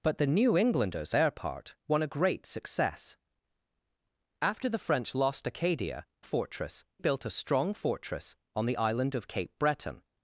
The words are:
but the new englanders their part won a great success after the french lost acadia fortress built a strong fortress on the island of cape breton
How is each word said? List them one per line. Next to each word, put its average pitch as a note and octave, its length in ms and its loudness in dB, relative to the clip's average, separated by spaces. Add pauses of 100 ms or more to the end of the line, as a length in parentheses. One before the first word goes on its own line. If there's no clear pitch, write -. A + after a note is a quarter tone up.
but D#3+ 140 2
the D3 100 4
new F#3+ 300 4
englanders A#2+ 560 2
their D3 220 4
part - 440 -8 (120)
won D3+ 160 2
a D3+ 40 0
great D3 400 -2
success - 720 -4 (1200)
after G#3+ 280 -2
the G#3+ 100 -2
french C3 360 -2
lost C3+ 320 0
acadia A2+ 580 -2 (180)
fortress - 640 -4 (120)
built - 300 -2
a A2 40 -2
strong D3 440 0
fortress - 640 -4 (200)
on A2 100 0
the B2 100 0
island A#2 380 0
of A#2 140 -4
cape - 300 -4
breton E2+ 440 -2 (220)